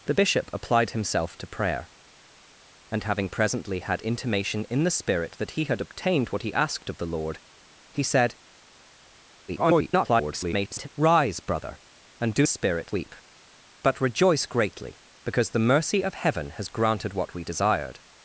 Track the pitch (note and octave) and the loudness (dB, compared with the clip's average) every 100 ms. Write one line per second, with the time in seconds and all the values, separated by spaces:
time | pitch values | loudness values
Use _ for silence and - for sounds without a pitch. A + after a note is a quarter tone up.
0 | - D3 G3+ - - G#2 - A#2 A#2 A2+ | 0 2 2 2 -2 -8 2 2 2 -2
1 | G#2+ F#2 E2 - - - G2+ C2 - - | 0 0 -2 -6 -12 -2 -2 -2 -6 -20
2 | - - - - - - - - - A2 | -20 -20 -20 -20 -20 -20 -20 -20 -6 -4
3 | A2 G2+ F#2+ - G#2+ B2 G2 F#2 F#2+ F2 | -2 -2 -2 0 0 0 -4 -6 -2 -2
4 | A2 A#2 B2+ G2+ G2 G#2+ G#2+ B2+ E3+ - | -2 -4 0 -2 -2 -4 -2 0 0 0
5 | - F2+ E2 - G#2+ - D3+ A2+ G2 - | 0 0 -2 -6 -6 -4 -2 -2 -4 -4
6 | F#3 E3+ A#2+ G#2 A2 G2 D3 - - E2+ | 0 0 0 -2 -2 -2 -2 -4 -8 -6
7 | E2+ E2 D#2 D#2+ - - - - - - | -4 -2 -4 -6 -14 -20 -20 -20 -10 -4
8 | C3+ C3+ A#2+ - - - - - - - | 0 2 2 -2 -20 -20 -20 -20 -20 -20
9 | - - - - - F2+ E3 E3 C3+ G3 | -20 -20 -20 -20 -10 0 4 4 4 0
10 | D3 A#2 D2+ - F2+ G2+ G2+ - - - | 4 2 2 -4 -2 -2 -2 -8 -12 0
11 | D#3 E3 B2+ F2 - D#2+ C2 - - - | 4 4 2 -4 -4 -4 -4 -14 -20 -20
12 | - - A#2 G#2+ - - G2 E2+ - G2 | -20 -4 0 2 2 2 0 0 -2 -4
13 | - - - - - - - - C#3 - | -4 -14 -20 -20 -20 -20 -20 -2 -2 2
14 | C3 - F#3 D#3 - A#2+ G#2 - C2 - | -2 4 4 4 0 0 0 -2 -14 -14
15 | - - - B2 A2+ A#2 A2+ C#3+ - G3+ | -20 -10 -2 0 2 2 4 4 4 0
16 | F#3 - E3 F2 C#2+ - G2+ - A2 A2 | 0 0 -2 0 -8 -8 -6 0 0 2
17 | G2+ F#2+ F2 F2+ E2+ E2 G2+ F#2 C2+ B1+ | -2 -2 -4 -4 -6 0 2 2 -2 -10
18 | - - | -20 -20